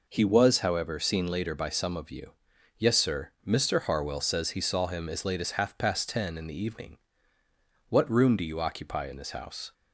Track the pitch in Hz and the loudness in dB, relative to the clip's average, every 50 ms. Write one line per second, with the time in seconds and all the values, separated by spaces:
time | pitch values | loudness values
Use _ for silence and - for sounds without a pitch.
0 | _ _ - - 107 98 104 117 123 127 123 - - 90 87 85 82 80 80 73 | _ _ 2 2 4 6 8 8 8 8 6 4 2 2 0 0 -2 -4 -4 -4
1 | - - 107 95 90 87 87 90 90 82 80 76 78 78 - - - 90 90 82 | -2 0 0 0 0 0 -2 -2 -2 -4 -4 -4 -4 -4 -4 -4 -4 -2 -4 -6
2 | 76 - 69 64 - - _ _ _ _ _ _ _ _ _ _ 110 117 110 - | -6 -8 -12 -12 -12 -14 _ _ _ _ _ _ _ _ _ _ 2 4 4 4
3 | - - 73 71 - - _ _ _ 98 107 135 - - - 165 - - 82 76 | 2 0 -2 -4 -6 -10 _ _ _ 0 2 2 2 2 0 0 2 2 0 0
4 | 73 73 71 71 - - - 85 82 - - 95 - - - 92 90 87 87 85 | 0 -2 -4 -2 -2 -2 -2 -2 -4 -4 -4 -4 -4 -2 0 0 0 -2 -2 -6
5 | 82 80 78 - - 98 92 85 85 - - - 104 98 - _ - 92 92 - | -4 -6 -6 -4 -2 -2 -2 -2 -4 -4 -2 -2 -4 -4 -4 _ -2 -2 0 -2
6 | - - - 117 104 85 82 82 80 80 73 78 104 113 110 - - - 58 _ | -6 -4 -4 -4 -4 -4 -6 -8 -8 -8 -6 -4 -4 -6 -6 -8 -16 -16 -16 _
7 | _ _ _ _ _ _ _ _ _ _ _ _ _ _ _ _ _ _ 107 135 | _ _ _ _ _ _ _ _ _ _ _ _ _ _ _ _ _ _ 2 2
8 | 151 - 113 120 127 131 117 98 87 78 80 80 80 82 - - 80 - - 73 | 2 4 4 4 6 6 4 2 0 -4 -2 -2 -2 -2 -4 -6 -10 -6 -6 -6
9 | 71 67 67 67 69 - - - - - - - - - _ _ _ _ | -6 -6 -10 -10 -12 -10 -10 -10 -10 -10 -12 -14 -14 -14 _ _ _ _